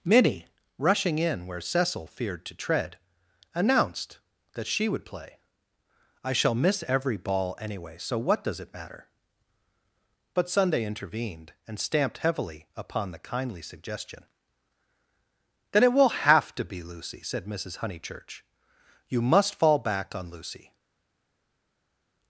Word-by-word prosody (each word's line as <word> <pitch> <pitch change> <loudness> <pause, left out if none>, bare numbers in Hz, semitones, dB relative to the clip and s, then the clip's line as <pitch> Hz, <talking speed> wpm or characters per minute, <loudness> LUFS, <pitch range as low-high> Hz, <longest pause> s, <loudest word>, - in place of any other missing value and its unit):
Minnie, 160 - +6 0.3
rushing 175 0 +3
in 160 - 0
where 90 -1 -7
Cecil 175 - 0
feared - - -6
to - - -10
tread, - - -1 0.6
announced 210 +10 +2 0.4
that - - -5
she 220 +1 +1
would - - -3
play. - - -13 0.9
"I 130 - -1
shall 130 -1 +4
miss 185 - +3
every 135 -6 0
ball 95 0 -2
anyway, 90 -7 -9
so 120 - -3
what 115 - +1
does - - -3
it - - -13
matter?" - - -13 1.2
But 180 0 +1
Sunday 180 - +2
intervened 105 -5 -7
and 110 -2 -9
stamped 145 -6 0
heavily 80 - -2
upon 95 - -5
the 80 - -13
kindly 125 -8 -5
suggestion. - - -10 1.5
"Then 210 - +7
it 250 0 +7
will 270 -2 +5
have 150 0 +7
to 120 - -3
be 90 -3 -9
Lucy," 85 0 -10
said 90 - -5
Missus 95 -4 -6
Honeychurch; 95 -8 -9 0.6
"you 120 - 0
must 195 +12 +5
fall 155 -5 +5
back 105 -7 -3
on 90 -2 -7
Lucy. 85 -1 -12
120 Hz, 135 wpm, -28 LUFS, -, 1.5 s, Then